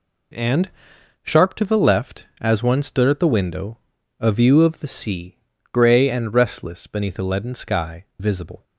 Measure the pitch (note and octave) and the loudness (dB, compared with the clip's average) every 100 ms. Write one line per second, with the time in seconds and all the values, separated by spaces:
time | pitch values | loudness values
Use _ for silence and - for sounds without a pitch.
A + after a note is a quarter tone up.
0 | _ _ _ G#2+ A#2+ C#3+ F#3+ _ _ _ | _ _ _ -6 -2 -2 -2 _ _ _
1 | _ _ - D#3+ F3+ - F#3+ A3 C#3 G2 | _ _ 0 2 2 0 -2 2 2 2
2 | - - - _ A2 A2 A#2+ C3 - - | -2 -18 -20 _ -2 0 0 0 -2 0
3 | B2+ D3 E3+ A2 F2+ E2+ G2 A#2 _ _ | 0 2 0 0 -2 -6 -10 -12 _ _
4 | _ _ A2+ G#2 A#2+ C#3+ E3 - C#3+ - | _ _ -2 2 4 6 4 0 -10 -8
5 | - F2+ F2+ _ _ _ _ A#2+ A#2 A#2+ | -6 -6 -8 _ _ _ _ 2 4 4
6 | C3+ B2 A2+ A#2 A#2+ - - F2 - G#2 | 2 -2 -2 0 0 -2 -12 -12 -8 -6
7 | G2+ - F#2+ F#2+ A#2 B2+ - G2 D#2+ E2+ | -4 -4 -4 -4 -4 -10 -4 -4 -4 -12
8 | _ - G#2 F2+ E2+ E2+ _ | _ -6 -4 -4 -8 -16 _